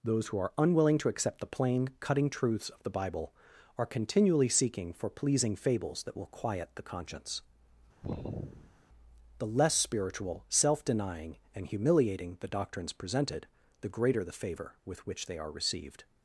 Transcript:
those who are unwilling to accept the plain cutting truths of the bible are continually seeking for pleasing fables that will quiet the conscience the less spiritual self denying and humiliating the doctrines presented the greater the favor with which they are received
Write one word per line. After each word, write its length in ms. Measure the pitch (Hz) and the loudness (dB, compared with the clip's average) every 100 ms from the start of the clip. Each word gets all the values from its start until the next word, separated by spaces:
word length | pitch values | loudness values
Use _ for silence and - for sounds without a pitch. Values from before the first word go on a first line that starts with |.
those 240 | 113 110 - | 0 0 0
who 120 | 104 | -2
are 140 | 92 - | -2 2
unwilling 400 | 156 165 156 151 | 4 6 6 4
to 100 | 120 | 2
accept 320 | - - - | 0 -2 -2
the 60 | - | -8
plain 420 | - 131 127 131 - | 0 2 2 0 -6
cutting 300 | - 143 143 | -2 2 2
truths 400 | - 123 110 - | 2 0 0 -4
of 120 | - | -8
the 80 | 117 | -6
bible 440 | 98 95 82 82 _ - - - - | -4 -2 -4 -8 _ -20 -20 -14 -6
are 80 | |
continually 640 | 117 123 107 196 202 160 123 | -4 -2 2 6 6 6 6
seeking 440 | - 123 - 85 | 4 2 -2 -8
for 180 | - 107 | -6 -6
pleasing 440 | - 143 139 117 | -2 2 2 2
fables 480 | 98 143 117 82 - | 0 0 0 -2 -8
that 140 | - 101 | -10 -10
will 80 | - | -12
quiet 440 | - 117 95 82 | -6 -4 -4 -6
the 80 | - | -12
conscience 640 | - 90 80 73 - - - _ _ - - _ - - - - - - - - _ - - - - - | -8 -8 -8 -12 -10 -12 -12 _ _ -20 -20 _ -8 -8 -6 -8 -10 -14 -20 -20 _ -20 -20 -20 -20 -8
the 80 | 110 | -2
less 280 | 117 156 | 4 4
spiritual 720 | - - 113 95 - 95 82 - | 4 0 0 -2 -4 -6 -8 0
self 340 | - 147 151 | 2 4 2
denying 540 | - 113 98 85 80 - _ | 2 0 0 -6 -10 -14 _
and 120 | - 92 | -10 -6
humiliating 720 | 104 123 170 113 95 90 92 | 0 4 6 4 0 -8 -8
the 80 | - | -6
doctrines 440 | 101 101 - 85 | -4 -4 -6 -8
presented 540 | - 92 127 143 78 - _ _ _ | -8 -2 -2 0 -4 -10 _ _ _
the 80 | 104 | -10
greater 360 | 101 123 117 | 0 2 2
the 80 | 87 | -2
favor 420 | - 101 80 - _ | -6 -8 -6 -10 _
with 220 | - 87 - | -12 -10 -8
which 180 | 95 | -10
they 140 | - 85 | -8 -8
are 120 | 78 | -8
received 540 | 76 - 87 73 - - _ | -4 -4 -4 -10 -16 -20 _